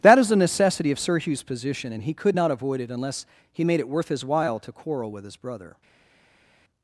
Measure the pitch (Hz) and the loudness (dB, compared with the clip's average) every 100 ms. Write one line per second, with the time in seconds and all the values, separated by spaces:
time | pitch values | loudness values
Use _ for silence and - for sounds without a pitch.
0 | 202 254 214 208 175 - 196 - 151 139 | 10 8 6 4 4 4 2 2 -4 -2
1 | - 170 165 139 - 123 131 139 127 110 | -2 -2 -2 -6 -6 -8 -6 -6 -8 -8
2 | 110 156 208 185 170 127 135 135 120 123 | -6 -2 0 2 0 -2 -4 -6 -6 -6
3 | 135 - - _ _ - 170 170 123 151 | -8 -8 -14 _ _ -2 0 0 0 -4
4 | 165 139 131 156 156 110 - - 160 139 | -4 -6 -2 -2 -2 -4 -10 -14 -8 -6
5 | 110 104 101 - 127 113 85 - _ _ | -6 -10 -16 -16 -14 -14 -16 -20 _ _
6 | _ _ _ _ _ _ _ _ | _ _ _ _ _ _ _ _